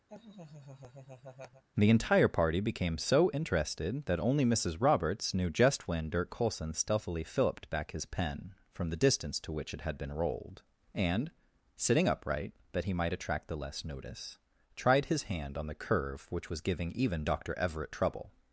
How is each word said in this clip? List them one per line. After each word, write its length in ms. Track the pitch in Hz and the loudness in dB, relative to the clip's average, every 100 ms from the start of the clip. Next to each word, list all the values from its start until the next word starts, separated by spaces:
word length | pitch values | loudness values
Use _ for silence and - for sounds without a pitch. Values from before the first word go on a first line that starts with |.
| _ 208 226 202 156 151 139 135 127 135 131 127 135 127 131 - _ - | _ -20 -18 -18 -16 -16 -16 -18 -18 -18 -18 -18 -18 -16 -18 -20 _ 4
The 120 | 208 | 6
entire 400 | 113 - 202 120 | 6 6 6 6
party 320 | - 82 85 | 4 2 2
became 360 | 107 - 87 80 | -2 -2 -2 -2
so 320 | - 139 170 | 2 4 4
interested 760 | 139 160 85 73 - 80 143 - | 2 0 0 0 -2 -4 -2 -2
that 120 | 85 | 2
only 280 | 101 147 123 | 2 4 4
Missus 340 | 113 92 80 | 4 0 2
Roberts 540 | 131 131 82 - - | 2 4 2 -2 -2
knew 160 | 92 90 | 0 0
just 380 | 78 127 - - | 4 4 4 -4
when 200 | 82 80 | -4 -2
Dirk 220 | 85 87 | -2 -4
Colson 440 | - 117 - 80 | -2 -2 -2 -6
stealthily 480 | 80 - 107 - 82 | -4 0 0 0 -6
filliped 460 | 80 - 107 - - | -4 0 0 0 -6
back 240 | 76 76 | -6 -4
his 140 | 80 - | -8 -6
pen 480 | - 80 71 98 - _ | -4 -2 -4 -10 -18 _
from 180 | - 85 | -6 -4
the 120 | 80 | 2
distance 380 | 135 - 76 - | 2 2 -4 -8
to 120 | - | -6
which 220 | 78 71 | -6 -6
it 80 | - | -6
had 160 | 82 71 | -6 -6
been 160 | 71 | -6
rolled, 480 | 73 82 57 - 98 _ _ _ | -2 -2 -2 -8 -16 _ _ _
and, 380 | - 90 95 156 _ _ _ _ - | -2 0 0 -4 _ _ _ _ -6
sitting 320 | - 127 175 | 2 2 2
upright 460 | 76 - 71 - _ _ | 0 -2 -4 -4 _ _
that 140 | 90 85 | -4 -2
he 80 | |
might 180 | 87 85 | 0 0
attract 360 | 87 - 76 - | -2 -4 -4 -4
the 100 | 80 | -8
less 260 | 69 - | -6 -8
notice, 540 | 80 67 58 - - - _ _ _ | -8 -10 -10 -12 -14 -18 _ _ _
tried 320 | - 123 135 139 | -2 4 6 6
his 180 | 160 | 2
hand 340 | - 87 71 73 | -2 -6 -4 -4
on 80 | 76 | -6
the 80 | |
curve 540 | - - 98 69 69 - | -8 0 0 0 -8 -6
which 200 | 87 - | -6 -4
was 120 | 80 | -4
giving 320 | - 87 85 | -2 -2 -4
even 320 | - 127 82 | 0 0 0
Doctor 340 | 78 73 - - | 0 0 -2 -2
Everett 320 | 90 78 73 | -2 -2 -8
trouble. 400 | - 87 53 55 _ _ | 0 0 0 -12 _ _